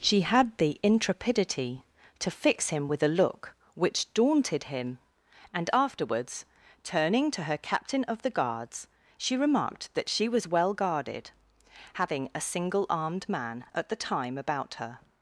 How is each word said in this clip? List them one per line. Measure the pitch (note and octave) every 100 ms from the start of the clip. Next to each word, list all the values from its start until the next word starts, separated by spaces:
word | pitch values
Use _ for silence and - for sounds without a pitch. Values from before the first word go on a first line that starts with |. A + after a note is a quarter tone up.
She | - G#3
had | E3+ A#3+ A#3+ -
the | D#3 -
intrepidity | G#3 A3 - F3+ - A#3+ F#3 - B2+ C3 _ _ - _
to | G3
fix | - G3+ - -
him | D3+ C#3+
with | D3
a | D3+
look | E3+ D#3+ - - - _ -
which | F3+ - -
daunted | - B3 D4+ B3+ D3
him; | - C3+ B2 B2+ _ _ _ - -
and | E3+ E3+
afterwards, | B3 C4+ - D3+ A2+ B2+ - - _ - _
turning | - E3 D#3 A#3 D4+
to | A3+
her | D#3 D3+
captain | - - - C4+
of | B3+ A3+
the | C4
guards, | G3 B2+ A2+ A#2+ - - _ _ _
she | - B3+
remarked | D4 C4 C3 - - -
that | -
she | - A3
was | A#3 E3+
well | E3+ F3+
guarded, | G#3 F#3+ D#3 B2+ - - _ _ _ _ - -
having | - F#3 C#3+ C3+
a | D#3+
single | - F3+ F3+ G3+ G3
armed | E3 D#3 F#3 -
man | E3+ A#2 A#2 -
at | - -
the | G#3+
time | - F3 B2 C3+
about | C#3 C#3+ - -
her. | A#2 B2 _ _